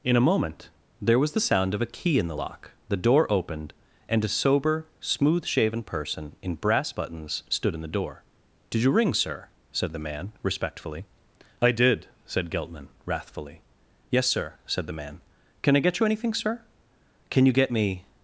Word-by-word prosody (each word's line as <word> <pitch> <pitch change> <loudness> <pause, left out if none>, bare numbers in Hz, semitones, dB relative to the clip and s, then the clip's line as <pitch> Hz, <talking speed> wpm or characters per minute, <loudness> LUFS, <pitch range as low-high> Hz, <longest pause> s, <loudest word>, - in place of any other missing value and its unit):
In 125 -3 +4
a 120 - +6
moment - - +1 0.3
there 115 +1 +4
was 150 +2 +1
the 220 0 +2
sound 95 +1 +2
of 105 - -3
a 120 - -2
key 170 -6 +1
in 95 - +1
the 80 -2 -6
lock, 75 - -8
the 100 -3 -2
door 135 +7 +6
opened, 80 -6 -2 0.3
and 110 -1 +2
a 110 - 0
sober, 140 +8 +2
smooth 155 +3 +2
shaven 115 +1 +1
person 75 -4 -6
in 90 -2 -4
brass - - +1
buttons 80 -2 -5
stood - - +1
in 80 - -8
the 80 -1 -5
door. - - -5 0.5
"Did 115 0 0
you 130 - +5
ring, 225 +3 +3
sir?" - - -1 0.2
said 80 +2 -1
the 80 -1 -7
man, 75 +8 -7
respectfully. - - -4 0.6
"I 120 - +8
did," 125 -1 +3 0.2
said 85 -2 -2
Geltman, 80 -5 -6 0.2
wrathfully. 75 -1 -7 0.5
"Yes, 125 0 +3
sir," 130 - 0
said - - -2
the - - -7
man. 75 -2 -10 0.4
"Can 140 - +5
I - - +7
get 180 +4 +2
you 225 - +4
anything, 220 +1 0
sir?" 225 +1 -2 0.6
"Can 130 0 +6
you 130 - +7
get 135 -1 +3
me 100 -5 0
115 Hz, 190 wpm, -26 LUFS, 85-140 Hz, 0.6 s, I